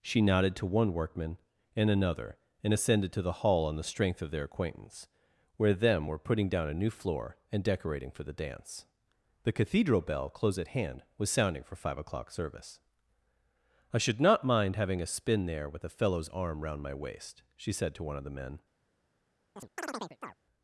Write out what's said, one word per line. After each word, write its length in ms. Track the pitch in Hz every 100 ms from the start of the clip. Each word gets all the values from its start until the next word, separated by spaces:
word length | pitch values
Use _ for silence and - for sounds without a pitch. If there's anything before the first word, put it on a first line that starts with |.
She 200 | - 120
nodded 340 | 101 92 95
to 100 | 92
one 280 | 95 104 110
workman 440 | 85 80 87 80 87 _ _ _
and 140 | 110 107
another, 480 | 98 92 78 57 - _ _
and 100 | 104
ascended 400 | 104 - 107 95
to 80 | -
the 180 | 90 82
hall 260 | 110 87
on 120 | 78 78
the 60 |
strength 380 | 76 - 98 87
of 80 | 78
their 140 | 78
acquaintance, 640 | 71 - 87 50 50 - - _ _ _ _
where 180 | - 107
them 360 | 95 113 92 76
were 100 | 78
putting 320 | - 110 95
down 180 | 90 76
a 60 |
new 160 | 80 107
floor 480 | - 95 71 57 - _
and 120 | 104
decorating 480 | 101 92 82 73 64
for 120 | -
the 100 | 73
dance. 520 | 73 76 50 - - - _ _ _ _ _
The 80 | -
cathedral 500 | - 107 196 190 104
bell 280 | 78 73 69
close 280 | - 110 95
at 120 | 82
hand 340 | 135 87 62 _ -
was 120 | 104
sounding 340 | - 101 73
for 120 | - -
five 220 | 80 67
o'clock 340 | - 65 -
service. 480 | - 90 - - - _ _ _ _ _ _ _ _ _ _ _
"I 40 | 120
should 220 | - 110
not 240 | 165 220
mind 320 | 131 117 98 101
having 240 | 98 92
a 60 | 82
spin 400 | - - 110 87
there 240 | 80 73
with 140 | 80
a 60 | 82
fellow's 380 | - 107 87 80
arm 320 | 92 87 78
round 200 | 78 73
my 120 | 71
waist," 500 | 69 71 - - - _ _
she 160 | -
said 220 | - 80 -
to 80 |
one 140 | 80 71
of 60 |
the 60 | 69
men. 300 | 67 65 76 _ _ _ _ _ _ _ _ _ 202 - - 453 262 190 - - - _ _